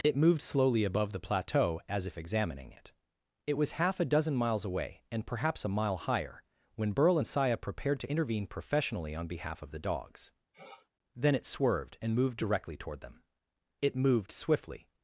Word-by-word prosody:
It 150 -1 +4
moved 160 +2 +5
slowly 130 -6 +4
above 105 +1 0
the 95 - -4
plateau 85 -1 +1
as 100 -2 -2
if 90 - -10
examining 85 - -3
it. - - -19 0.5
It 145 -1 -1
was 150 -1 +3
half 180 +4 +1
a 175 - +3
dozen 150 -1 +3
miles 115 -4 +1
away 95 -2 -5
and 115 -1 -4
perhaps 125 +6 -1
a 100 -1 -2
mile 105 -3 0
higher - - -3 0.3
when 105 -1 -2
Burl 165 - +5
and 155 - +2
Saya 135 -4 +3
prepared 140 +8 -3
to - - -5
intervene 115 -10 -1
professionally 85 - -2
on 85 +1 -5
behalf 85 0 -8
of - - -13
the - - -9
dogs. - - -5 0.8
Then 145 +3 +3
it - - -1
swerved 125 -7 +1
and 115 0 -1
moved 125 -1 +1
directly 100 -8 -2
toward - - -10
them. - - -17 0.6
It 140 -2 +1
moved 125 -6 +3
swiftly. - - 0
115 Hz, 185 wpm, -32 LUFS, 100-145 Hz, 0.8 s, moved